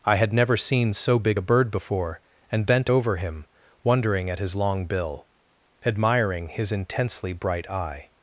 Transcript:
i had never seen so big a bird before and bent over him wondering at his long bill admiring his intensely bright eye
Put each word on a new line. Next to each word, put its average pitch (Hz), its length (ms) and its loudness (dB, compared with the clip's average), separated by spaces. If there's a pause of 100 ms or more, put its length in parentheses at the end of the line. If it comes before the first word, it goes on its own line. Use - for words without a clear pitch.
i 107 120 4
had 104 180 2
never 120 240 4
seen 120 360 0
so 123 260 2
big 104 200 2
a 98 40 0
bird 120 300 2
before 92 500 -4 (300)
and 107 180 0
bent 127 240 2
over 120 280 2
him 80 300 -6 (380)
wondering 110 460 2
at 90 100 -4
his 95 160 -4
long 98 300 0
bill 82 420 -4 (580)
admiring 107 640 0
his 107 240 -2
intensely 98 600 -4
bright 87 380 -4
eye 82 400 -6 (140)